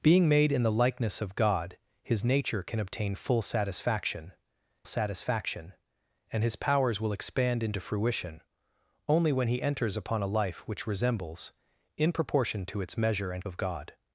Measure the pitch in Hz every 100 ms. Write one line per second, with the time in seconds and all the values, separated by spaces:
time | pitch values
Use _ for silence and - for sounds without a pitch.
0 | 151 180 165 147 151 135 117 110 123 -
1 | 110 - 95 - 107 90 90 - _ _
2 | - 107 120 139 - 104 - 110 101 -
3 | 104 95 - 120 - 113 101 92 - 107
4 | - 82 85 - _ _ _ _ - -
5 | 107 98 - 113 - 90 82 - _ _
6 | _ _ _ 110 117 - - 143 127 101
7 | 110 104 - - 123 120 110 101 - 104
8 | 117 117 85 76 _ _ _ _ _ _
9 | - 160 165 131 120 123 139 143 113 98
10 | - 110 98 107 101 - - 107 - 98
11 | 120 113 82 80 - _ _ _ _ -
12 | 156 170 156 139 120 104 90 101 92 -
13 | 113 101 95 90 95 90 95 82 76 -
14 | _